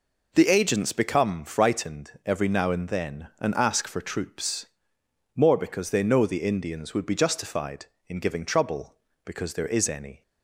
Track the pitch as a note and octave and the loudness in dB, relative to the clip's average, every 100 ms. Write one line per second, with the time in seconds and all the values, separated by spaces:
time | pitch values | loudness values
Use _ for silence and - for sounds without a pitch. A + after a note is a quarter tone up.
0 | _ _ _ D3+ E3 G3 G#3 G#2+ F2 - | _ _ _ 4 6 4 4 0 0 -2
1 | A2+ C#3+ A#2+ E2+ D2 - A2+ A#2 E2 D2+ | 0 2 2 -2 -4 2 2 2 -6 -12
2 | C#2+ - - F#2+ G2+ G2 F#2 F2+ F2 G2 | -16 -10 -4 0 2 2 0 0 -2 -4
3 | D#2+ D2 E2 _ G#2+ - A#2+ - - F#2 | -4 -10 -14 _ -2 2 0 0 -6 -8
4 | - - F#2 - - - - _ _ _ | -6 -6 -6 -8 -8 -8 -12 _ _ _
5 | _ _ _ - D#3 A#2+ F2 - F2+ G2+ | _ _ _ 4 4 4 0 -6 -2 0
6 | G2+ C3 G#2 F#2 F#2 G2+ F2 D#2+ D2+ G#2+ | 4 4 4 0 0 -2 -2 -8 -4 -4
7 | F#2 G2+ D#3+ - - E2 C#2+ C#2 - _ | -2 0 2 0 -6 -6 -6 -10 -16 _
8 | _ F2+ F2+ E2+ E2+ D#3+ D#3 D2+ - _ | _ -4 -2 -4 0 0 0 -4 -8 _
9 | _ _ - - F2 - D#2+ A2+ F#2 D2 | _ _ -14 -8 -6 -4 0 0 0 -4
10 | C#2 C2 _ _ | -12 -18 _ _